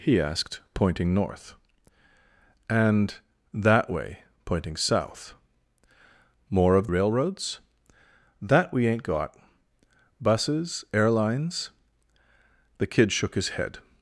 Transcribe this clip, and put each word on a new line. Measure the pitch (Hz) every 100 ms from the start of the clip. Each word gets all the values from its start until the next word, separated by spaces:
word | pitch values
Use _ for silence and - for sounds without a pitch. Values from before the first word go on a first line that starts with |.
he | - 104
asked, | 76 80 - - _
pointing | - 95 82 87
north. | 95 95 - - - _ _ _ _ _ _ _ _ _ _ -
"And | 113 110 107 101 - _ _ _
that | 110 107 110 -
way?" | 85 50 - _ _
pointing | - 87 80
south. | 80 - 110 71 - - - _ _ _ _ _ _ _ _ _ _ _
"More | 95 90
of | 95 98
railroads?" | 87 101 117 160 196 - - _ _ _ _ _ _ _ _
"That | 101 147 180
we | 127 117
ain't | 113 117
got." | 78 76 _ _ _ _ _ _ _ _ _
"Buses? | 110 110 - 151 165 - -
Airlines?" | 107 110 113 107 123 165 - - _ _ _ _ _ _ _ _ _ _ _
The | 101
kid | - 180
shook | - -
his | - - -
head. | - - _ _